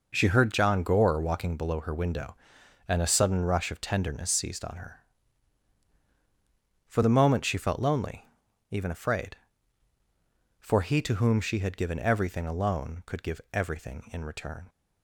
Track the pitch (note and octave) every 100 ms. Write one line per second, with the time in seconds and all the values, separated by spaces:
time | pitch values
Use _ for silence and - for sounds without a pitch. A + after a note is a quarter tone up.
0 | _ - G#2+ A2+ A#2 G#2+ G#2 G2 E2+ F#2+
1 | G#2+ D#2 E2 E2 F2+ D#2 D#2+ D#2+ E2+ D#2
2 | F2 D#2 C#2 - _ - - _ - F2
3 | E2+ - G2+ F#2+ F2 F2 - - - G2
4 | F2 D2 F2 - - - - F2 - -
5 | _ _ _ _ _ _ _ _ _ _
6 | _ _ _ _ _ _ _ _ _ -
7 | A2+ B2+ C#3 B2+ - G2 - - C3+ D3
8 | F#2 - _ _ _ _ _ G#2 F#2 D#2+
9 | - G#2 - - _ _ _ _ _ _
10 | _ _ _ _ _ _ - G#2+ F2 D3
11 | - G#2 A#2 A2 - A2 G2 - F2 D#2+
12 | A2+ G#2+ F#2 F2 E2 E2 G2+ E2+ D2+ E2
13 | - F2+ - D#2+ _ G2+ E2+ D#2 - C2+
14 | - F2 D2+ - C#2+ D#2+ F2+ _ _ _